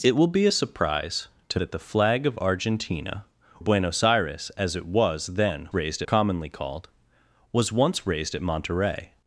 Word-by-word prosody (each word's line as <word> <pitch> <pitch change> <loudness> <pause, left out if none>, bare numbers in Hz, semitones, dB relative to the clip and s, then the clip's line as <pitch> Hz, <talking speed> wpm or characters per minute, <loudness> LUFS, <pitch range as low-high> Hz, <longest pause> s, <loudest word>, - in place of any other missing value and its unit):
It 125 - +6
will 160 +3 +6
be 195 +4 +4
a - - +7
surprise 75 - -1 0.2
to - - 0
that - - -2
the - - -9
flag 110 +6 +3
of 120 -6 -1
Argentina, 95 -1 -2 0.3
Buenos 95 -5 +1
Aires 115 +1 +3
as 90 -2 -1
it 85 - -7
was 85 -5 +1
then 100 +1 -1
raised 75 +1 -2
commonly 100 -8 +1
called, 70 0 -9 0.6
was 115 -2 +2
once 135 - +2
raised 80 -4 -2
at - - -6
Monterey. 90 +4 -2
100 Hz, 160 wpm, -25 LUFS, 85-115 Hz, 0.6 s, a